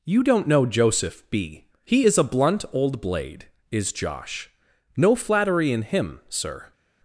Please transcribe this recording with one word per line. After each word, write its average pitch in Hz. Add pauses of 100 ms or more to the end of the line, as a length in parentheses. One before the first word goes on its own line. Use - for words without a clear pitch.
You 220
don't 233
know 147
Joseph 110
B. 80 (160)
He 254
is 208
a 165
blunt 139
old 135
blade 78 (260)
is 104
Josh. - (480)
No 202
flattery 190
in 113
him, 107
Sir. - (380)